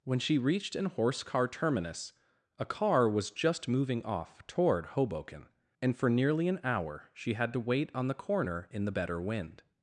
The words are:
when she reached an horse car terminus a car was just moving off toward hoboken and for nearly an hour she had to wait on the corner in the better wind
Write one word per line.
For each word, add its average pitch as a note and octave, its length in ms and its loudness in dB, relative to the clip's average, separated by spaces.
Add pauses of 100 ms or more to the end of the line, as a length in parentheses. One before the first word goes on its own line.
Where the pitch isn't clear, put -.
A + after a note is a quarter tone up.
when C3 160 0
she D3+ 180 2
reached D3 380 0
an G3 100 -2
horse B2+ 380 0
car B2+ 240 0
terminus G#2 640 -2 (440)
a A2 80 -4
car D3 440 4
was G#2 220 0
just - 360 0
moving B2+ 380 0
off F#2 400 -6
toward A#2+ 420 2
hoboken D#2+ 600 -4 (340)
and B2+ 160 2
for C3 120 2
nearly C#3+ 380 4
an F#3 160 0
hour F2+ 500 -4
she - 200 -4
had A#2+ 200 -2
to C3 60 0
wait B2 360 0
on B2+ 120 0
the C3 60 -2
corner F#2+ 580 -2
in G2+ 140 -2
the G#2 60 -2
better F2 320 -2
wind F#2+ 420 -6 (200)